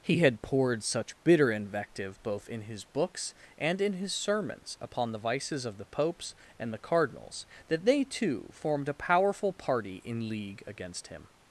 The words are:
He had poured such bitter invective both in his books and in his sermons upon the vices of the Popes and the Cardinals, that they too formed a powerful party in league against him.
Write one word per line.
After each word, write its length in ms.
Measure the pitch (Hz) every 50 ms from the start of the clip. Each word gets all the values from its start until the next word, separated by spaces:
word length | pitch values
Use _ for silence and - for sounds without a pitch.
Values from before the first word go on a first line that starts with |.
He 160 | - - 170 170
had 220 | 170 139 120 -
poured 420 | - - 139 135 131 127 120 110 -
such 320 | - - 120 - - - _ _
bitter 280 | 156 175 151 147 120
invective 680 | 107 107 104 101 101 104 101 - - - 98 95 95 - -
both 260 | 113 104 104 - -
in 120 | 117 113
his 220 | 104 107 113 101 -
books 500 | _ - 131 170 180 - - - - - - - - -
and 220 | - - 156 180 190
in 140 | 196 208 190
his 200 | 180 196 190 -
sermons 640 | - - - 208 214 185 117 - - - - - -
upon 300 | - - - 131 120 117
the 80 | 110 107
vices 460 | 104 113 123 139 - - 160 139 123
of 120 | 117 98
the 80 | 101 104
Popes 480 | - - - 147 165 175 - - - - - - - - -
and 140 | 110 117 110
the 60 | -
Cardinals, 680 | - - 170 170 160 117 - 64 53 - - - - - - - -
that 180 | - 160 160 175
they 180 | 233 277 294 262
too 460 | 269 - - 233 180 127 - - - -
formed 360 | - - 156 151 143 139 143
a 40 | 139
powerful 600 | - - - 175 180 196 202 196 - - 196 185
party 480 | - - - 135 120 104 98 95 92 -
in 240 | 117 117 117 113
league 360 | 110 110 107 104 98 101 110 -
against 420 | - 104 - 95 90 87 - -
him. 200 | - 92 76 78 - _ _ _ _